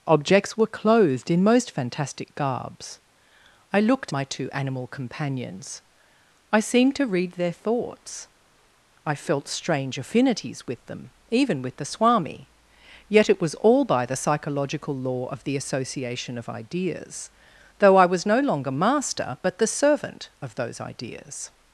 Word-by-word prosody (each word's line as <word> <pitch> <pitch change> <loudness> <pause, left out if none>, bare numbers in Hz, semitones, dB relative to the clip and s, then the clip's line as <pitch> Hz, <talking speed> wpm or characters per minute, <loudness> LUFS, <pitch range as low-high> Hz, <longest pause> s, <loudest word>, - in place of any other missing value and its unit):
Objects 165 +7 +4
were 225 0 +3
clothed 215 - +3
in 170 +2 +3
most 240 +4 +5
fantastic 135 0 -7
garbs. - - -6 0.7
I 200 - +4
looked 255 +6 +1
my 140 -2 -3
two 130 0 -7
animal 130 -2 -5
companions. 130 -4 -8 0.7
I 215 - +5
seemed 245 +5 +3
to 280 -1 0
read 180 -3 -2
their 175 -1 -3
thoughts. 225 +6 -5 0.8
I 150 -1 -1
felt 140 0 -3
strange 135 -6 -3
affinities 235 - 0
with - - -9
them, - - -14 0.2
even 230 - +2
with 130 0 -9
the 145 - -8
Swami. 230 +9 +1 0.6
Yet 215 +1 +6
it 205 -4 +3
was 160 - -1
all 250 +6 +5
by 125 - +1
the 130 - -4
psychological 145 +1 -3
law 130 -1 -5
of 135 -4 -11
the 140 -1 -3
association 130 -2 -6
of 115 - -13
ideas, 175 +11 -7 0.5
though 195 -2 +8
I 185 -1 +9
was 185 -1 -2
no 215 +3 +3
longer 145 - -1
master 225 - 0
but 185 -1 -2
the 225 - +3
servant 285 +6 0
of - - -12
those - - -7
ideas. - - -11
160 Hz, 150 wpm, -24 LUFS, 135-215 Hz, 0.8 s, I